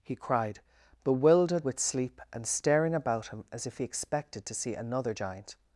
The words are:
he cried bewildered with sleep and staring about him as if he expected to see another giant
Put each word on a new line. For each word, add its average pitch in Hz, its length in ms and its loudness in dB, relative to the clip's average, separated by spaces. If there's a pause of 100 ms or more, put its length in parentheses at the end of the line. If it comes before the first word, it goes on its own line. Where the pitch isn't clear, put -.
he 131 120 -6
cried 113 440 -2 (460)
bewildered 160 600 6
with 131 140 -2
sleep 127 420 -2 (140)
and 117 140 -8
staring 156 460 2
about 120 340 -2
him 110 240 -12
as 117 160 -8
if - 100 -10
he 135 60 -2
expected - 600 -6
to - 80 -10
see 117 200 -6
another 117 400 -4
giant 98 460 -8 (200)